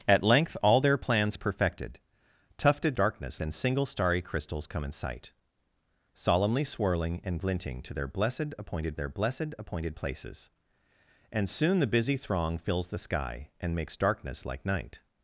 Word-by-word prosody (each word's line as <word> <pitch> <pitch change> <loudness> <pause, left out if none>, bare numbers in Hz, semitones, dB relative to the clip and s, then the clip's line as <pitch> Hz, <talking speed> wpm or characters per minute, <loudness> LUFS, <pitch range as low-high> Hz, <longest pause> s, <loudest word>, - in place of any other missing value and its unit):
At 100 -1 +7
length, 120 +10 +6
all 105 +5 +8
their 140 0 +5
plans 105 -5 +2
perfected, - - -2 0.6
tufted 145 -1 +3
darkness 110 -3 0
and 80 0 -3
single 130 - +2
starry 90 -7 +1
crystals 75 -3 -4
come 75 - -5
in 70 - -6
sight, - - -6 0.8
solemnly 105 +10 +2
swirling 90 - -1
and 90 -4 -3
glinting 90 -9 -3
to - - -9
their 70 -1 -4
blessed 125 - -1
appointed 80 -7 -5
their 70 -2 -4
blessed 130 - -2
appointed 85 -7 -6
places; - - -6 0.8
and 105 -3 0
soon 175 - +3
the 145 - +3
busy 120 +4 +3
throng 85 -9 -2
fills 90 +1 -2
the - - -5
sky 65 +4 -4
and 85 -1 -2
makes 80 -2 -3
darkness - - 0
like 65 +7 -8
night. 95 -2 -3
95 Hz, 160 wpm, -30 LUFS, 80-125 Hz, 0.8 s, all